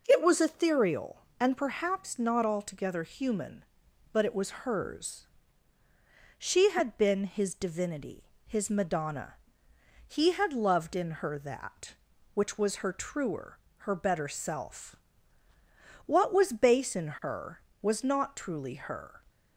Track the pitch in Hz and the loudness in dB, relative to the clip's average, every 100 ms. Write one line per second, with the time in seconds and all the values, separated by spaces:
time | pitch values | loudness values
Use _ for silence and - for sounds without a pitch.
0 | - 285 320 311 320 - 339 294 196 127 | 6 6 8 6 4 2 2 4 4 0
1 | 85 - _ _ 254 262 277 - 339 381 | -6 -14 _ _ 0 2 -4 -2 -4 -4
2 | - - 233 233 220 208 - 190 190 180 | -6 -4 0 2 0 -2 -6 -6 -4 -4
3 | 160 - 262 202 131 - _ _ _ _ | -8 -4 -2 -2 -4 -12 _ _ _ _
4 | _ 220 208 190 196 - 262 202 - - | _ 0 0 -2 -6 -6 -4 -4 -4 -8
5 | - - _ _ _ _ _ _ _ _ | -12 -14 _ _ _ _ _ _ _ _
6 | _ _ - _ - 359 392 359 269 - | _ _ -20 _ 0 4 6 4 -2 2
7 | 202 196 196 - 196 - 185 160 180 151 | 2 4 0 -2 -2 -2 -6 -2 -4 -4
8 | 123 - - _ - 214 202 202 175 170 | -12 -16 -20 _ -6 -4 0 -2 0 -2
9 | 156 143 104 - _ _ _ _ _ - | -2 -6 -10 -16 _ _ _ _ _ -20
10 | - - 330 349 392 262 208 175 160 185 | -8 2 2 4 0 2 2 2 2 -6
11 | 170 156 160 147 143 123 - _ - - | -4 -4 -6 -6 -8 -10 -14 _ -20 -20
12 | _ _ _ - 208 - 208 - - - | _ _ _ -2 -2 0 -2 0 -6 -6
13 | - 294 247 151 - - _ _ - 185 | -8 -4 -2 -4 -10 -20 _ _ -6 -2
14 | 196 170 143 - - 151 95 - - - | 0 0 -4 -6 -6 -6 -8 -12 -18 -20
15 | _ _ _ _ _ _ _ _ - - | _ _ _ _ _ _ _ _ -20 -18
16 | - 311 415 370 381 226 247 247 254 190 | 2 4 6 4 4 4 6 6 2 -6
17 | 156 143 147 98 78 170 _ _ 202 214 | -6 -6 -6 -6 -8 -14 _ _ -2 0
18 | 262 277 - - - 156 135 135 - - | 0 0 -2 -6 -8 -6 -6 -10 -10 -10
19 | 71 - _ _ _ | -10 -20 _ _ _